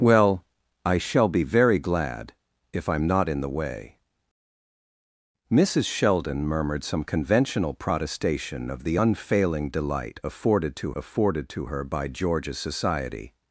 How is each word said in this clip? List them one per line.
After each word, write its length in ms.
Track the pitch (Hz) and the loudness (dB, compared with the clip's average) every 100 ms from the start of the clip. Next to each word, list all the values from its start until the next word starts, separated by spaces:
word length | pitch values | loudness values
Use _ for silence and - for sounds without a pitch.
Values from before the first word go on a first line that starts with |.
"Well, 420 | 117 113 101 95 _ _ _ _ | 8 8 6 2 _ _ _ _
I 140 | 90 90 | 0 0
shall 300 | - 139 107 | 2 2 4
be 160 | 87 | 2
very 340 | 69 110 123 95 | 2 4 4 4
glad, 560 | 78 87 71 57 57 _ _ _ _ | 0 -2 -2 -6 -14 _ _ _ _
if 160 | 87 - | -6 -2
I'm 160 | 78 | 0
not 240 | 80 95 82 | 2 2 0
in 120 | 71 | -2
the 80 | 69 | -4
way." 500 | 71 76 57 57 _ _ _ _ _ _ _ _ _ _ _ _ _ _ _ _ | -4 -6 -8 -14 _ _ _ _ _ _ _ _ _ _ _ _ _ _ _ _
Missus 380 | 120 190 - | 4 4 2
Sheldon 580 | - - 110 90 73 71 | -2 0 2 2 0 -2
murmured 400 | 73 78 76 73 | -2 0 -2 -4
some 200 | - 85 | -4 -4
conventional 720 | 76 85 71 110 135 113 80 | -2 -2 2 2 2 -2 -4
protestation 960 | 69 - 82 78 - 87 71 - 67 62 | -4 -4 -2 -4 -4 -2 -2 -6 -8 -8
of 120 | 65 | -6
the 140 | 76 | -2
unfailing 760 | 82 113 101 - 101 92 76 71 | 2 2 2 0 2 2 0 -4
delight 500 | 78 73 71 57 - | -4 -2 -4 -6 -8
afforded 540 | 73 - 117 104 80 - | -10 -2 2 2 0 -4
to 160 | 78 | -6
afforded 560 | 71 - - 104 78 69 | -6 -6 0 0 0 -6
to 160 | - 65 | -8 -6
her 180 | 71 | -6
by 240 | 69 76 69 | -4 -4 -6
George's 500 | 67 90 82 71 67 | -4 -2 -2 -4 -8
society. 760 | 78 - 98 78 64 57 55 _ _ | -8 -4 -4 -2 -6 -10 -14 _ _